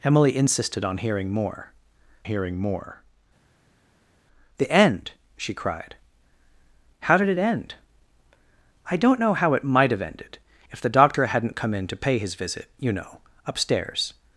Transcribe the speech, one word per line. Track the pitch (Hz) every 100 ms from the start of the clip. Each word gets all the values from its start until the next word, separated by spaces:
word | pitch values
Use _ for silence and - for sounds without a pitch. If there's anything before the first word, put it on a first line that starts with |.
Emily | 143 151 143
insisted | 135 139 - - -
on | 98 92
hearing | 113 101 95
more | 104 101 - - _ _ _ _ _
hearing | - 107 92 90
more. | 101 92 - - _ _ _ _ _ _ _ _ _ _ _ _ _ _ _ -
"The | 135
end!" | 165 202 90 - - _ -
she | -
cried. | 98 98 82 - - _ _ _ _ _ _ _ _ _ _
"How | - 175
did | 196
it | 180
end?" | 214 170 - - _ _ _ _ _ _ _ _ _ _ -
"I | 180
don't | 240 254
know | 226
how | 185 175
it | 135
might | 139 131 135
have | 104
ended, | 82 - - - _ _ _
if | -
the | 123
doctor | 127 143 - 123
hadn't | 123 113 -
come | 117
in | 101 95
to | 101
pay | 139 123
his | 101
visit, | - 90 - - _
you | 131
know, | 98 - - _ _ -
upstairs. | - - 110 - - - - _